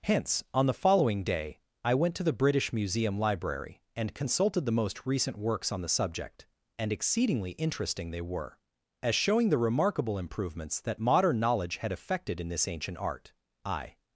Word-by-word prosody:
Hence, 210 0 +2
on 130 +1 +4
the 130 - +3
following 160 - +4
day, 75 -3 -3 0.3
I 120 - +4
went 170 +6 +2
to 185 - -3
the 160 -3 +2
British 140 0 +2
Museum 105 -1 0
library 105 -4 -2
and 110 -2 -4
consulted 180 - +1
the 115 - 0
most 110 -3 -1
recent 130 -4 0
works 110 0 -1
on 100 -3 -4
the 85 - -6
subject; 85 0 -1 0.3
and 110 -1 -2
exceedingly 120 - +1
interesting 155 - -3
they 85 +1 -6
were, 90 +1 -7 0.5
as - - +2
showing 220 +2 +4
the 150 - +4
remarkable 115 - +1
improvements 85 -3 -5
that - - -4
modern 125 +5 +4
knowledge 110 -7 +1
had 110 - -4
effected 175 - -4
in 85 - -6
this 85 0 +1
ancient 85 0 -5
art. - - -6 0.3
I - - -6
115 Hz, 175 wpm, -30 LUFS, 90-145 Hz, 0.5 s, on